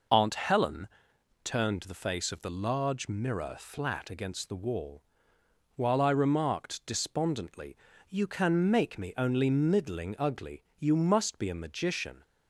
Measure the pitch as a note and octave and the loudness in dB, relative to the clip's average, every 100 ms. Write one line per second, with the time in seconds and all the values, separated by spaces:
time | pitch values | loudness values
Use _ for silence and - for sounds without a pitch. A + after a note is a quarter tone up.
0 | _ A2 G#2+ - - G3+ G#2 D2+ F#2 _ | _ 6 6 0 2 2 2 -2 -12 _
1 | _ _ _ _ - B2 A2 G2 F#2 F#2+ | _ _ _ _ -4 0 0 -2 -6 -6
2 | G2+ F2+ - - F#2 F2 G#2+ C3+ C#3 C3+ | -4 -2 -4 -6 -8 -4 -2 -2 -2 -4
3 | - G#2 B2 G2+ C#2+ C2 - - C#3+ E2+ | -6 -4 -2 -4 -6 -10 -12 -6 -4 -6
4 | - F#2 G2 F2+ - F#2+ A2 A2 D2 C#2+ | -8 -8 -8 -8 -8 -6 -4 -4 -6 -14
5 | _ _ _ _ _ _ _ - A#2+ C3 | _ _ _ _ _ _ _ -2 2 4
6 | C#3 C#3 C#3 D3+ D3+ F#2+ - - - A2+ | 4 4 4 4 2 -2 -6 -12 -6 -6
7 | - D3+ E3 C3 E2+ - C#2+ - - - | -4 -2 0 -2 -6 -10 -14 -14 -20 -20
8 | _ F#3+ G3 - F3+ E3+ F3+ A3+ D#3 - | _ -4 -2 0 4 4 6 4 2 -4
9 | F2+ - B2+ B2+ C3+ C3+ D3+ G3 C#3 E2+ | -6 -2 2 4 4 4 4 2 0 -4
10 | F2 G#2+ C#3+ A#2+ D2 D2 _ _ D3 D#3 | -4 -2 -2 -2 -10 -12 _ _ 2 4
11 | E3 G#3+ - - G2 E2+ D#2+ - F3 - | 6 4 2 -4 -4 -4 -8 -4 -4 -2
12 | - C2 _ _ | -8 -12 _ _